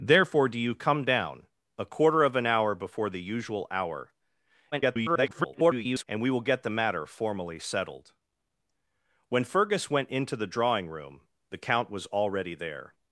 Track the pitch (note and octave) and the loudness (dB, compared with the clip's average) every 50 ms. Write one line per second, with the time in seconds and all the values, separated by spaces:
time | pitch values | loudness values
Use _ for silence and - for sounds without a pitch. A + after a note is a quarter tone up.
0 | - G#2 D3+ F#3 F#3 - - D3+ C3+ B2+ A2+ A#2+ A#2 A#2+ A#2 - - D#3 D3 D3 | 6 6 6 6 6 4 4 2 2 2 0 -2 -2 -2 -2 0 2 2 2 2
1 | C3 B2 B2+ A#2 F#2 D2+ C2 C2 - _ _ _ _ _ _ - G2+ - - - | 2 2 2 2 0 -2 -6 -12 -18 _ _ _ _ _ _ -10 -10 -10 0 4
2 | D3+ D#3+ D#3 D#3+ D3 C#3 B2 C3 A#2+ A#2 A#2 A2+ A2 G#2+ G2+ F2+ G2 F2+ - - | 4 6 6 6 4 4 2 0 2 2 2 4 2 2 0 -2 -6 -8 -4 -4
3 | A2 G#2 F#2 F2+ F2 F#2+ A2 A#2+ A2+ - A2 G2+ F2+ - F#2 F#2+ F#2 E2+ D#2+ C#2 | -4 -2 -4 -6 -6 -6 -6 -6 -6 -4 -6 -6 -6 -4 -4 -4 -4 -4 -6 -8
4 | B1+ _ _ _ _ _ _ _ _ _ _ _ _ _ D3 C#3+ C3+ B2+ B2 A#2+ | -10 _ _ _ _ _ _ _ _ _ _ _ _ _ -4 0 0 0 0 0
5 | A2+ C3+ E3+ - C#3 C3+ - - F3 C#3 C3 - D#3+ E3+ E3 B2 G#2 B2 B2+ B2 | 0 0 2 2 0 0 0 -6 -6 -6 0 2 4 4 4 2 -2 -4 -4 -4
6 | - - G#2 G#2+ A#2 C3 C3 B2 A2+ C3+ C3 B2+ - A2+ G#2+ A2+ A2+ A2 F#2 E2+ | -4 -6 -4 -2 0 0 0 0 2 0 0 0 0 -4 -2 0 0 0 0 -2
7 | D2+ - - - A2+ G#2+ G#2 F#2+ F2 E2+ E2 D#2+ - - - G2 F#2 D#2 C#2 C2+ | -6 -10 -6 -4 -4 -4 -2 -4 -6 -8 -8 -10 -8 -4 -4 -4 -4 -4 -10 -16
8 | _ - _ _ _ _ _ _ _ _ _ _ _ _ _ _ _ _ _ _ | _ -20 _ _ _ _ _ _ _ _ _ _ _ _ _ _ _ _ _ _
9 | _ _ _ _ _ _ B2 B2 B2 - - F#3+ G#3 G3+ G#3 F3+ - - C#3+ C#3+ | _ _ _ _ _ _ 0 0 0 2 2 2 2 2 0 -2 0 0 0 0
10 | C3+ - C3+ C3 C3+ - C3+ A2+ G#2+ F#2+ - A#2+ A#2 B2 A#2+ G#2 F2+ D#2+ D#2+ D#2 | 0 0 -2 -4 -2 -2 -4 -4 -4 -4 0 0 2 2 2 0 -2 -6 -10 -12
11 | C#2+ C#2 C#2 C#2 _ _ _ _ _ _ - - - - A#2+ A#2 A#2+ - G2+ G2 | -12 -14 -18 -20 _ _ _ _ _ _ -16 -10 -2 0 0 0 0 -2 -8 -10
12 | - - - G2+ G#2 G2+ F#2+ G2 F#2 F2 E2+ D2+ E2+ D#2+ D2+ C2+ C2 - _ _ | -8 -4 -2 0 0 0 0 -2 -4 -4 -8 -8 -8 -8 -8 -10 -14 -18 _ _
13 | _ _ | _ _